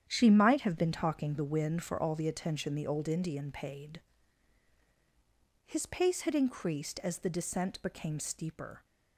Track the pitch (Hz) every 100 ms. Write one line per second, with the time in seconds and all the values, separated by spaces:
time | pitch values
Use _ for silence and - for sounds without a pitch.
0 | _ - 240 208 208 277 202 165 165 -
1 | 165 147 151 147 143 156 156 165 - -
2 | 160 156 156 156 170 151 151 147 143 151
3 | 151 165 180 139 143 - 143 139 147 160
4 | _ _ _ _ _ _ _ _ _ _
5 | _ _ _ _ _ _ _ 311 - -
6 | 359 359 - 294 262 - 180 147 147 -
7 | - 170 185 165 - 185 185 - - -
8 | 160 151 - - 160 - 113 110 _ _
9 | _